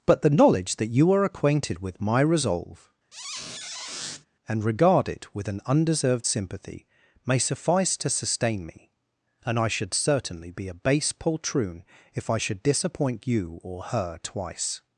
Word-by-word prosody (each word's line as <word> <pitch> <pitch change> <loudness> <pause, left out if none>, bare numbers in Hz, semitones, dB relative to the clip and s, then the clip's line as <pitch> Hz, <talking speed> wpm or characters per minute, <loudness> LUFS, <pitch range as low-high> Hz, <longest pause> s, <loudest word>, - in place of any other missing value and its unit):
But 170 - +5
the 155 - +6
knowledge 95 -9 +5
that 110 - -2
you 140 - +5
are 195 +1 +5
acquainted 145 - 0
with 95 -1 -10
my 110 +5 +2
resolve, 140 - 0 1.6
and 110 -1 -2
regard 150 +7 +4
it - - -9
with 100 0 -7
an 100 -1 -6
undeserved 135 -4 +2
sympathy, 105 -7 -4 0.4
may 130 +1 +3
suffice 165 +8 +2
to 145 - -2
sustain 115 -6 0
me, 80 - -20 0.5
and 115 0 -1
I 115 0 +2
should 100 -1 -3
certainly 90 - 0
be 95 +2 -9
a 90 - -10
base 135 - +1
poltroon 140 - -3 0.3
if - - -6
I 115 - +1
should 110 -3 -3
disappoint 145 - 0
you 95 -9 -2
or 90 0 -11
her 85 -4 -4
twice." - - -5
120 Hz, 150 wpm, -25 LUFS, 100-150 Hz, 1.6 s, the